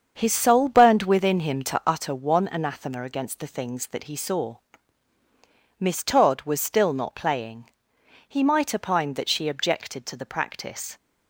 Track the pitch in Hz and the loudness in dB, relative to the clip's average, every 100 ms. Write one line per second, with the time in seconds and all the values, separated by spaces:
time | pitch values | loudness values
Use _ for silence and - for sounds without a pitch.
0 | _ - 226 - - 240 269 247 240 214 | _ -4 -2 2 4 4 6 8 8 8
1 | 190 190 190 185 160 135 131 - - 160 | 4 2 4 0 0 -4 -2 -2 0 -2
2 | - 135 139 170 190 165 151 - 143 127 | -4 -6 0 0 0 -4 -4 -6 -8 -8
3 | 127 135 127 - 147 - 123 123 - 165 | -8 -8 -8 -10 -10 -8 -8 -8 -8 -10
4 | - 147 - 185 117 117 _ _ _ _ | -10 -10 -4 -4 -4 -10 _ _ _ _
5 | _ _ _ _ _ _ _ _ 190 - | _ _ _ _ _ _ _ _ -4 -2
6 | - 269 175 135 147 147 - 214 190 135 | 2 6 6 4 -4 -4 0 2 2 0
7 | 123 - 165 135 113 113 117 _ _ _ | -6 -4 -4 -2 -6 -14 -20 _ _ _
8 | _ - _ 277 277 302 285 220 - 180 | _ -20 _ 0 2 2 -2 -4 -2 -2
9 | 147 131 - - 151 143 170 160 - 135 | 0 -4 -4 -2 -4 -2 -2 -2 -4 -12
10 | - 127 131 160 - - - - - - | -12 -12 -8 -6 -6 -8 -12 -12 -14 -14
11 | _ _ | _ _